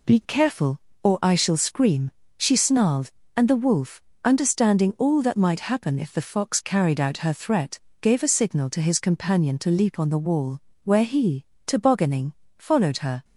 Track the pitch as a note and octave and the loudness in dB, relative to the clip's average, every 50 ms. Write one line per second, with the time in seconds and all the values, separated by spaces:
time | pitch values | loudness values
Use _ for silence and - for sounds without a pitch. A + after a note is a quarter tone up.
0 | _ - A#3 A3+ _ - - C4+ D#4 D4+ - - D3 C3+ C3+ - - - - _ | _ 4 4 4 _ -2 0 2 2 2 2 -2 -2 -2 -2 -6 -10 -20 -20 _
1 | - G3+ F#3+ - - F#3 F3+ E3 - - E3 D#3 - - - - C4+ A3 D3 C3+ | 0 0 0 2 2 2 2 2 2 0 0 0 -2 -4 -2 0 0 2 2 0
2 | C3+ C3+ _ _ - - _ _ - - C4+ A#3 - - C4+ B3 G#3+ E3 C#3+ C3+ | -2 -6 _ _ -20 -20 _ _ -2 0 2 2 2 2 2 2 2 2 0 -2
3 | C3 - _ - - - _ A#3+ A#3+ A3+ C4+ A#3 A#3+ C4+ A3 D3 C3 - - - | -4 -8 _ -20 -20 -8 _ 0 2 2 2 2 2 0 0 0 -2 -6 -12 -20
4 | _ - - _ - A#3+ C4 C4 D4 B3 - - A#3+ G#3+ G3+ F#3+ G3 F#3+ G3+ - | _ -20 -20 _ 0 2 2 2 2 -2 0 2 2 2 4 4 2 0 0 0
5 | A#3+ C#4+ D4+ D4+ B3 B3 - G3+ F#3+ F3+ E3+ - - - A#3+ C4+ - D#3+ C#3 C#3 | 0 0 2 2 0 0 0 2 0 0 0 -2 -4 -6 -6 -4 -2 -4 -4 -4
6 | D#3+ - - - - - - G#3 G3+ _ - - - - F#3+ G3 F#3 E3 D3+ C#3+ | -6 -6 -6 -8 -8 -4 -6 -6 -6 _ -6 -6 -4 -2 0 0 2 2 0 0
7 | C#3+ C#3 - - - E3 D3+ - - - A3+ F#3+ C#3 - - - _ - - _ | -2 -4 -4 -4 -4 -4 -4 -4 -4 -2 -2 -2 -2 -4 -10 -18 _ -20 -20 _
8 | - A3 A#3+ B3+ - C#4+ - - A#3+ F#3+ - D3 C3+ C3 - E3 D#3 E3 E3+ - | 0 0 2 2 0 -2 0 0 -2 -2 0 -2 -4 -2 -4 -2 -2 -2 -2 0
9 | - F3+ F3 - - F3 G3 F3+ D#3+ C#3 C3+ C#3 - F3 E3+ F3 G#3 G3+ - - | 0 0 -2 0 0 0 0 2 2 0 -2 -2 -2 -2 0 2 0 -2 -2 -2
10 | D#3 D3+ D3+ D3+ D#3 F3 E3+ D#3 C3+ C3 C3+ C#3+ _ - - _ _ G3 G3+ G#3+ | -2 -2 -2 -2 -2 -2 -2 -2 -2 -4 -8 -10 _ -20 -20 _ _ 0 2 2
11 | A3+ A3+ C4 D4 B3+ F#3+ C#3 C3+ _ _ _ _ _ - - A#3 - C4+ C4 - | 2 0 0 0 0 0 -2 -4 _ _ _ _ _ -4 -4 2 2 2 2 2
12 | F3 C#3 C#3 C3+ C3 D3 - - - - _ _ - - D#4+ C#4 G3+ D3 C3 - | 0 -2 0 -2 -4 -6 -10 -14 -20 -20 _ _ -4 0 0 2 2 0 -2 -4
13 | C#3+ C3+ B2+ B2+ _ _ _ | -6 -6 -6 -8 _ _ _